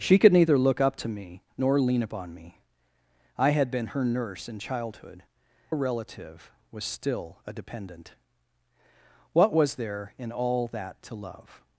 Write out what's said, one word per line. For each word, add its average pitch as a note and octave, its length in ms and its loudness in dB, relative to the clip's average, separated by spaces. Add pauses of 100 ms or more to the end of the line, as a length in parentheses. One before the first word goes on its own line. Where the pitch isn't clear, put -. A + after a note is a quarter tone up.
She - 160 8
could G3 160 10
neither E3 240 6
look C3 240 2
up C3+ 140 2
to - 120 -8
me G2 360 -8 (160)
nor C3+ 200 2
lean B2 220 2
upon F#2+ 320 -8
me. E2 260 -18 (800)
I C3+ 140 4
had D3 180 2
been A#2+ 180 -2
her C3+ 160 -4
nurse A#2+ 460 -4
in A2 80 -10
childhood G#2+ 640 -8 (480)
a D#3+ 60 -2
relative, A2+ 760 -6 (200)
was G#2+ 140 -10
still F#2 600 -6
a G#2+ 60 -8
dependent; G2 640 -12 (1160)
what E3+ 220 6
was D3+ 220 2
there G#2 440 -8
in A#2 140 -8
all B2 400 -2
that F#2+ 300 -8
to - 120 -12
love! - 480 -14 (160)